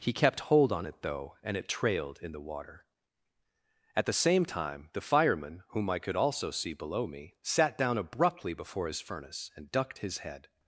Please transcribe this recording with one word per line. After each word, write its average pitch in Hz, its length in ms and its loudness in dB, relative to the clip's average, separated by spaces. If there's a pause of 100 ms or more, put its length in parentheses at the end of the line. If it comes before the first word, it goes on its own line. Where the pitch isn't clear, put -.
He 123 120 0
kept - 360 2
hold 147 220 8
on 87 160 0
it - 160 -10
though, 71 400 -4
and 101 120 -2
it 92 140 -4
trailed 80 540 0
in 85 80 -6
the 76 100 -10
water. 76 440 -10 (1080)
At - 120 2
the 110 60 0
same 180 320 4
time 73 480 -6
the - 140 -6
fireman, 90 640 2
whom 101 220 -2
I 90 80 0
could 90 160 -4
also 131 340 0
see 85 240 -6
below 82 320 -4
me, 73 380 -12
sat 151 340 2
down 123 220 2
abruptly 101 560 0
before 82 320 -6
his 78 120 -4
furnace - 560 -10
and 76 160 -14
ducked 131 280 -2
his 95 220 -6
head. 71 300 -12 (200)